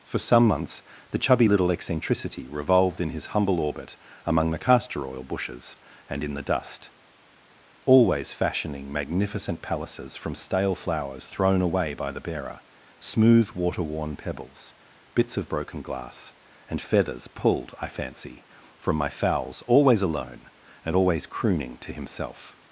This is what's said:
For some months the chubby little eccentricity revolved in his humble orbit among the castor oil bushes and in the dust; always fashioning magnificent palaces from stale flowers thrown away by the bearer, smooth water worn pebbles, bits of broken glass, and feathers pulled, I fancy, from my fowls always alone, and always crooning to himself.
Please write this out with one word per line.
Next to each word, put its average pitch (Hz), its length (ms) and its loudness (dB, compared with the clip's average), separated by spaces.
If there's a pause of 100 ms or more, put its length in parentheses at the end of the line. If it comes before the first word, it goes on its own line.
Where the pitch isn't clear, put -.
For - 160 -2
some 117 260 6
months 82 380 0 (280)
the - 80 -2
chubby 123 280 6
little 95 260 4
eccentricity 85 760 -4
revolved 87 540 2
in 80 100 0
his 76 160 -8
humble 98 340 2
orbit 69 360 -4 (280)
among 82 260 2
the 80 80 -4
castor 120 480 2
oil 65 160 -8
bushes - 540 -10 (320)
and 73 140 -4
in 73 120 -4
the 69 120 -6
dust; - 440 -4 (960)
always 98 480 4
fashioning 71 600 -4
magnificent 87 680 -2
palaces 76 540 -8
from 78 200 -6
stale 98 400 0
flowers 69 520 -6
thrown 95 340 2
away 85 340 0
by 71 180 -6
the 69 100 -10
bearer, 67 380 -8 (400)
smooth 113 500 6
water 87 320 -2
worn 78 320 -4
pebbles, - 580 -10 (420)
bits 120 220 0
of 90 120 -4
broken 76 340 -6
glass, 65 520 -10 (360)
and 80 100 -2
feathers 73 480 0
pulled, 76 540 -2
I 80 60 -4
fancy, - 580 -10 (320)
from 80 200 0
my 73 120 0
fowls 71 560 -2
always 123 360 6
alone, 67 480 -4 (360)
and 82 100 0
always 90 300 2
crooning 73 520 -2
to - 140 -12
himself. - 680 -10 (140)